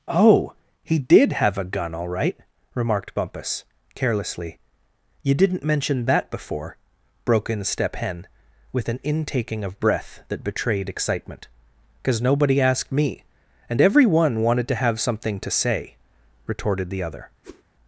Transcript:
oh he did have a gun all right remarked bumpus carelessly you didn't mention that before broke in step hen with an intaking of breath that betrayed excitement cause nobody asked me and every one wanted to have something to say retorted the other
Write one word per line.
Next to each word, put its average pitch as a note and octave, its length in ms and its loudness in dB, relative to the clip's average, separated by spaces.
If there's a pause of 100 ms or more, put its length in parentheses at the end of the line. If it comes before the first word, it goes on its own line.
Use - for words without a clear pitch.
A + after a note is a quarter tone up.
oh F3+ 480 6 (280)
he E3 140 0
did E3+ 360 6
have G2+ 260 0
a F#2+ 60 -4
gun F2+ 280 -6
all E2+ 160 -6
right F#2+ 260 -2 (380)
remarked A#2 400 -2
bumpus - 520 -6 (300)
carelessly G2+ 640 -4 (680)
you C#3 100 2
didn't F3+ 300 2
mention C#3+ 420 0
that C#3 260 0
before - 460 -8 (480)
broke A2+ 240 2
in G#2+ 160 -4
step - 320 -4
hen F2+ 280 -6 (460)
with A#2+ 160 -2
an A#2+ 160 -4
intaking C3 640 -2
of F#2 160 -8
breath G2+ 480 0
that G#2+ 140 -6
betrayed G2+ 440 -2
excitement - 640 -6 (520)
cause A#2 200 -2
nobody C3+ 400 2
asked C3 320 0
me C3+ 320 -2 (440)
and A#2+ 120 0
every A3 240 6
one D#3 360 2
wanted A#2 280 2
to A2+ 100 -2
have A#2 220 0
something A2 400 -4
to G2+ 100 -6
say - 460 -4 (500)
retorted F#2+ 420 -2
the F#2+ 140 -4
other D#2 260 -10 (580)